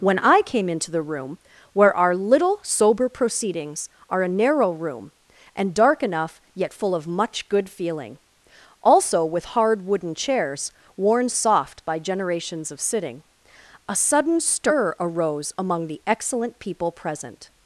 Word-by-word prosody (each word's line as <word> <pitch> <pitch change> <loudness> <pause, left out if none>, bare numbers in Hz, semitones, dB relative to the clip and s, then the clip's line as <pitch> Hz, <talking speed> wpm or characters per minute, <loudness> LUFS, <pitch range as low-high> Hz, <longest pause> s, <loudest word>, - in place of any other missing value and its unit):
when 195 0 +3
I 370 +7 +7
came 235 - -2
into 165 0 -3
the 165 -1 -2
room, 150 0 -8 0.4
where 200 0 +6
our 180 0 +4
little 280 - +3
sober 230 - +3
proceedings 205 - -3 0.2
are 185 0 0
a - - -1
narrow 230 +4 +2
room, 160 -8 -9 0.4
and 195 -2 -2
dark 275 - +5
enough, 160 -10 -3
yet 190 0 -4
full 195 -4 -2
of 160 -3 -5
much 210 +6 -3
good 200 -1 0
feeling, 170 -5 -8 0.7
also 360 - +6
with 165 +1 -3
hard 220 -4 +1
wooden 185 -5 -3
chairs 160 - -2 0.3
worn 230 +6 +2
soft 225 -2 +1
by 160 0 -3
generations 175 -3 -5
of 145 - -13
sitting 165 - -3 0.7
a - - -5
sudden 305 +3 +4
stir 300 -3 +2
arose 165 -4 -3
among 175 -3 -2
the 155 -2 -11
excellent 235 +2 -2
people 175 -3 -5
present. 160 -3 -10
190 Hz, 150 wpm, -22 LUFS, 165-230 Hz, 0.7 s, I